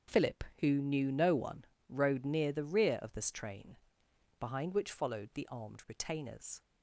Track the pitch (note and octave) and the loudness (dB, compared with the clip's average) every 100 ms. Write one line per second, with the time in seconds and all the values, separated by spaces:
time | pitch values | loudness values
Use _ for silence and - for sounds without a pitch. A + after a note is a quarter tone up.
0 | - A3 D#3 - - - D3 C#3+ C#3 C#3 | 4 4 4 0 -12 0 2 2 2 2
1 | C3+ C3+ F3 D3 A2+ - - _ _ C3 | 2 4 4 4 0 -8 -16 _ _ 2
2 | C#3+ C3+ C3+ D#3 D3 D3 D3 G3 G3+ A2+ | 2 2 0 0 0 0 0 4 4 2
3 | A2 A2 G#2 - G#2+ G2 F#2 G#2 _ _ | -4 -6 -6 -6 -10 -10 -14 -20 _ _
4 | _ _ _ _ A#2 C3+ E3 G3 G3 - | _ _ _ _ -6 -4 0 -2 -2 -4
5 | C3+ A2 G#2 - - B2 G#2+ G#2+ - B2 | -4 -4 -6 -10 -8 -8 -10 -12 -16 -10
6 | - D#3 C3 A2+ - - _ _ | -6 -6 -6 -12 -14 -14 _ _